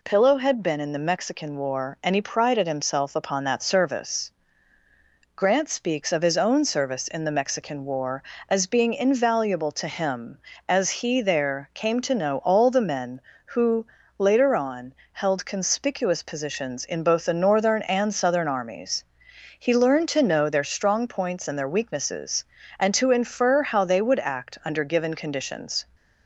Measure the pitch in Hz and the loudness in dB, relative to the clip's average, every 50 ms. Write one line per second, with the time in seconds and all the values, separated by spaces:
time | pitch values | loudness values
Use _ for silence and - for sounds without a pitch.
0 | _ - 208 202 233 269 285 269 247 277 269 233 185 180 151 147 147 147 147 143 | _ 2 4 6 6 6 4 4 2 0 0 0 0 -2 -2 -2 -4 -4 -4 -4
1 | 151 165 180 - - - 170 - 160 151 143 143 139 135 135 135 131 135 139 _ | -2 -2 -2 -2 -4 -12 -10 -10 -10 -8 -6 -6 -4 -4 -2 -2 -4 -6 -8 _
2 | - 180 190 202 214 - - 226 233 247 254 220 180 165 151 147 139 - - 143 | -2 0 0 0 0 0 0 2 2 4 4 2 2 0 -2 -4 -4 -2 0 -2
3 | 139 139 - 156 - - 143 139 139 139 131 - - - - 190 180 147 131 98 | -2 0 -4 -6 -4 -2 -4 -2 -2 -2 -2 -2 -2 2 2 2 2 2 -2 -8
4 | - - - - - - _ _ _ _ _ _ _ _ _ _ _ _ _ _ | -6 -6 -6 -8 -8 -8 _ _ _ _ _ _ _ _ _ _ _ _ _ _
5 | _ _ _ _ _ _ _ - 190 190 220 285 320 - - - - 170 156 147 | _ _ _ _ _ _ _ 0 2 2 2 2 0 -4 -8 -6 -4 -4 -4 -4
6 | - - 180 156 170 175 160 170 180 220 254 294 302 - - 151 139 127 131 127 | -2 -4 -2 2 2 2 2 2 2 2 2 2 0 0 0 -2 -2 -2 -4 -6
7 | - - - 165 160 156 147 143 135 - - - - - 151 143 135 139 135 131 | -8 -8 -6 -4 -4 -2 -2 -2 -2 -2 -6 -8 -8 -10 -10 -10 -6 -6 -4 -4
8 | 131 127 131 135 - - - - - _ 190 196 185 - - 240 233 233 220 - | -4 -4 -6 -6 -10 -14 -18 -18 -2 _ 0 0 0 2 2 2 2 2 0 0
9 | 247 262 277 240 240 233 226 226 220 208 190 160 156 147 - - - 156 - - | 0 0 2 2 2 2 2 2 2 0 0 0 -2 -2 -4 -4 -8 -6 -4 -2
10 | 165 147 127 120 117 - 139 - _ - - - _ - 180 190 190 180 - - | -2 -2 -2 -4 -8 -14 -16 -18 _ -20 -20 -14 _ 2 2 2 2 0 -4 -4
11 | - 240 247 262 220 190 175 151 143 139 135 139 139 _ _ - - 220 226 247 | -2 0 0 2 2 2 2 2 2 0 -2 -4 -8 _ _ -6 -2 -2 -2 -2
12 | 247 - 269 214 160 143 139 131 - 175 185 208 233 254 240 262 220 170 143 131 | 0 0 0 0 0 0 -2 0 2 4 4 6 6 6 4 2 0 0 -2 -4
13 | 123 123 127 135 _ - - _ _ - - 240 233 233 226 226 226 - _ _ | -4 -8 -10 -14 _ -20 -20 _ _ -6 -2 0 2 2 2 0 -4 -8 _ _
14 | _ _ _ - 196 196 208 233 269 277 247 165 139 131 127 123 123 131 - - | _ _ _ 2 2 4 6 6 4 4 4 2 0 -4 -6 -10 -12 -14 -16 -20
15 | - _ _ - - 196 190 185 - - - 196 180 - - - - - 277 - | -20 _ _ -2 0 0 0 0 -4 -6 -6 -4 -2 -2 -2 -2 -2 -4 -2 0
16 | 262 196 170 151 - - - 147 151 143 - - 139 131 123 123 - - 180 165 | 0 0 0 0 -2 -10 -10 -8 -8 -8 -6 -6 -6 -8 -8 -10 -8 -6 -4 0
17 | 156 175 165 160 - - 170 170 185 196 208 220 214 220 220 214 - - 190 190 | 2 2 2 2 2 -2 0 2 4 4 4 4 4 2 0 0 -2 -2 -2 0
18 | 208 214 202 - 196 175 175 175 165 147 135 127 120 117 98 71 90 - - - | 0 -2 -2 0 0 0 2 0 0 0 -2 -4 -4 -8 -10 -12 -8 -6 -6 -8
19 | - _ _ _ - - - - - - - _ - 247 240 240 247 254 277 311 | -8 _ _ _ -20 -20 -20 -20 -20 -20 -20 _ 0 2 4 4 6 6 4 4
20 | 339 311 - 311 277 190 160 151 147 151 151 143 143 - - - - 202 208 226 | 2 2 2 2 4 4 4 2 2 2 2 0 0 -2 -6 0 2 2 2 2
21 | 240 233 - - 185 180 180 180 - 156 143 143 135 135 156 208 226 _ - 143 | -2 -4 -4 -4 -4 -4 -4 -6 -6 -6 -4 -4 -4 0 0 -2 -2 _ -6 -4
22 | - - 90 76 71 - - - - _ _ - - - - - 190 196 196 - | -4 -4 -6 -6 -6 -6 -6 -6 -6 _ _ -20 -20 -20 -2 0 0 2 2 2
23 | 254 262 247 247 240 - - - 247 247 269 294 277 - - 208 190 175 185 190 | 4 4 4 4 2 -2 -2 0 2 4 4 2 2 2 0 0 2 4 2 2
24 | 214 240 269 - - 143 135 127 123 - - - - 160 151 156 147 143 165 165 | 4 2 2 2 0 -4 -4 -6 -8 -12 -20 -10 -8 -4 -2 -2 -2 0 0 0
25 | 156 160 160 - - 160 139 135 - - - - - - - - - _ _ _ | 0 -2 -6 -6 -6 -6 -6 -6 -6 -6 -10 -10 -10 -6 -6 -8 -8 _ _ _
26 | _ _ _ _ _ | _ _ _ _ _